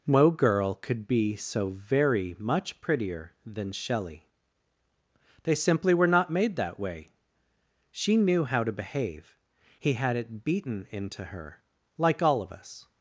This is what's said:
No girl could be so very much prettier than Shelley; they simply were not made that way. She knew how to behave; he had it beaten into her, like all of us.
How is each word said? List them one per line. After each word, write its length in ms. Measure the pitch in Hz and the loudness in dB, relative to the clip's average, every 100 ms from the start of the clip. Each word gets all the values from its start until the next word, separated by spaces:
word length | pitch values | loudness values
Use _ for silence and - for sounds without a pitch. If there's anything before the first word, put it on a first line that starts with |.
| - | 4
No 240 | 135 156 | 6 6
girl 440 | 165 123 101 98 | 6 2 4 0
could 320 | 92 - 117 104 | -4 -4 -6 0
be 280 | 123 107 | 0 2
so 340 | 104 - 113 98 | -2 -6 -2 -2
very 680 | 95 101 135 147 113 90 87 | -4 -2 2 2 2 -2 -6
much 420 | 107 160 - - | -2 -2 -4 -10
prettier 520 | - 143 98 85 82 _ | -4 -2 -2 -6 -12 _
than 260 | 113 104 98 | -12 -8 -8
Shelley; 560 | 98 - 117 90 78 _ _ _ _ _ _ _ _ _ _ _ _ | -8 -4 -4 -4 -12 _ _ _ _ _ _ _ _ _ _ _ _
they 120 | - | -2
simply 380 | 151 - 165 185 | 0 2 2 4
were 140 | 175 175 | 4 4
not 240 | 175 180 | 4 2
made 240 | 170 226 | 0 -2
that 240 | 170 90 - | -2 -6 -4
way. 320 | 98 80 80 _ _ _ _ _ _ _ _ | -6 -6 -14 _ _ _ _ _ _ _ _
She 260 | - - 220 | -6 0 2
knew 280 | 196 180 | 4 2
how 200 | 135 127 | 2 0
to 80 | 113 | 0
behave; 640 | 104 95 143 110 76 - _ _ _ _ _ | -4 -6 -4 -4 -6 -18 _ _ _ _ _
he 140 | 147 | -2
had 240 | 120 131 120 | 0 0 -2
it 260 | 117 110 | -4 -8
beaten 420 | 147 190 143 104 95 | -4 -4 -2 -6 -6
into 340 | 104 98 - | -6 -6 -8
her, 360 | 90 90 76 - _ _ _ - | -10 -10 -12 -16 _ _ _ 0
like 260 | 165 160 | 0 4
all 180 | 165 131 | 2 2
of 100 | 90 | -2
us. 360 | 90 - - - _ | -12 -16 -20 -20 _